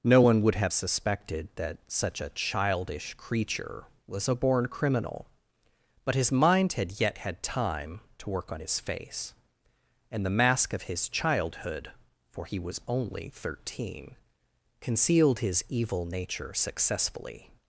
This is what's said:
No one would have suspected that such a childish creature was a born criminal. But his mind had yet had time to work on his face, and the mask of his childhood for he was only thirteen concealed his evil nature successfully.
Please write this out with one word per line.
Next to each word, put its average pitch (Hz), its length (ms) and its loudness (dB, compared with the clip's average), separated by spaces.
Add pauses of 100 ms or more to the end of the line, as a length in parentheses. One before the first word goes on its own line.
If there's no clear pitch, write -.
No 123 180 10
one 113 220 8
would 104 140 6
have 95 180 0
suspected 87 840 -4
that 82 320 -6
such - 340 -4
a 76 100 -6
childish 92 840 -2
creature - 680 -4 (220)
was 101 220 -4
a 127 60 4
born 127 320 2
criminal. - 600 0 (760)
But 127 100 0
his 131 160 2
mind 175 420 6
had 95 280 -2
yet 104 180 0
had 90 240 -6
time 85 580 -2 (180)
to - 100 -8
work 92 240 -4
on 80 80 -6
his - 200 -4
face, - 560 -8 (760)
and 104 140 -2
the 92 60 0
mask 123 420 2
of 104 100 -6
his - 260 -6
childhood 85 840 -2 (440)
for 90 100 -8
he 98 140 -6
was 87 300 -6
only 117 440 -4
thirteen - 840 -8 (640)
concealed 139 580 4
his 95 300 0
evil 107 360 -2
nature 87 480 -6
successfully. - 960 -4 (200)